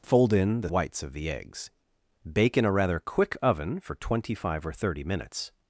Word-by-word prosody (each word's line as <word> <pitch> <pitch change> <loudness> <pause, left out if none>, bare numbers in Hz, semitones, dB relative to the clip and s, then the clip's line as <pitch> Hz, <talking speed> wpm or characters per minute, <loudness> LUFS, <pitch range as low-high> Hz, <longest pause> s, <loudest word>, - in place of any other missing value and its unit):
Fold 125 -3 +5
in 105 +4 +3
the 90 - -4
whites 90 -2 -1
of 70 -3 -10
the 75 +2 -6
eggs. 80 - -8 0.6
Bake 110 - +4
in 125 - +6
a 100 - +4
rather 95 -4 +2
quick - - 0
oven 75 - +1
for 190 - -10
twenty 115 -1 -3
five 80 -5 -4
or 80 - -5
thirty 90 -8 -3
minutes. 90 +4 -5
95 Hz, 200 wpm, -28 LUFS, 80-115 Hz, 0.6 s, in